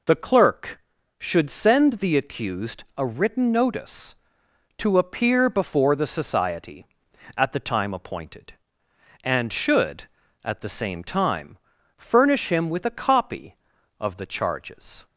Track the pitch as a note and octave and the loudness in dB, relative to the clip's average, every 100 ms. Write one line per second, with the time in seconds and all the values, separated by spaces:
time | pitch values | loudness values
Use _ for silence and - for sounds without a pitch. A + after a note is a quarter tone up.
0 | - D#3+ - B3+ D#3+ - - - _ _ | 2 0 4 6 6 4 -14 -16 _ _
1 | _ _ - F3 D3 - G#3+ C4 D4 A3+ | _ _ 0 2 0 2 4 6 4 2
2 | F#3+ D3 - - G#2 F2+ A#2 - - - | 0 0 -2 -6 -6 -4 -8 -10 -14 -6
3 | C3 A2+ G#3+ A#3+ B3 A3+ B3 F3+ - - | -6 -2 -2 0 0 2 0 -2 -10 -14
4 | - - _ _ _ _ _ - G#3+ F#3 | -16 -18 _ _ _ _ _ -4 2 2
5 | F3+ - A#3+ B3+ B3+ G3+ F3+ D3 C3+ C#3+ | 2 0 2 4 2 0 0 2 2 2
6 | D3+ - C#3+ G#2+ F2+ E2+ - D2 - _ | -2 -4 -2 -2 -2 -4 -10 -20 -20 _
7 | _ _ - - C3+ - - A#2 G2+ F#2 | _ _ -16 -2 0 0 -2 -2 -2 -6
8 | - F2 D#2 - - - _ _ _ _ | -8 -12 -12 -16 -20 -20 _ _ _ _
9 | _ _ C3 C3 A#2 - - G3 D#2+ - | _ _ -2 -2 -2 -4 0 2 0 -6
10 | - _ _ _ - A2 G#2 - G#2+ F2 | -20 _ _ _ -8 -6 -8 -6 -6 -6
11 | - F#3+ F3 E2+ C#2+ - _ _ _ _ | -6 -2 -2 -2 -8 -20 _ _ _ _
12 | - A#3 C#4 C#4+ - E3+ E3 E3+ A#3 - | 2 4 6 2 0 -2 0 -4 -6 -2
13 | - C4+ - C2+ D2+ _ _ _ _ _ | 2 2 2 -12 -12 _ _ _ _ _
14 | G#2 F2+ F#2+ - F#2+ D2 - - - - | -6 -6 -10 -2 -2 -2 -10 -18 -18 -18
15 | _ | _